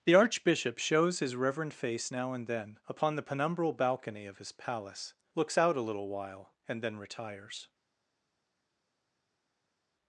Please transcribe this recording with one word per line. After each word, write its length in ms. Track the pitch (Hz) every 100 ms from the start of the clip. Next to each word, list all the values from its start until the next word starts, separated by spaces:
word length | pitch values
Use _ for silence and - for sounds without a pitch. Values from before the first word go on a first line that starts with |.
The 120 | -
archbishop 640 | 180 226 - 175 156 127 117
shows 400 | - 156 175 180
his 160 | 139
reverend 400 | 123 131 139 156
face 360 | - 127 113 -
now 220 | 127 127
and 160 | 127 113
then 300 | 117 107 107 -
upon 300 | - 156 151
the 40 |
penumbral 540 | - 139 151 175 165 123
balcony 500 | 127 127 - 104 101
of 120 | 95
his 160 | 98
palace, 600 | - - 117 98 98 - _ _ -
looks 220 | 156 -
out 180 | 170 143
a 60 |
little 260 | 110 101 101
while, 460 | 101 98 95 98 _ -
and 120 | 117
then 140 | 117 107
retires. 760 | 101 - 113 101 107 - - _ _ _ _ _ _ _ _ _ _ _ _ _ _ _ _ _ _ _ _ _ _ _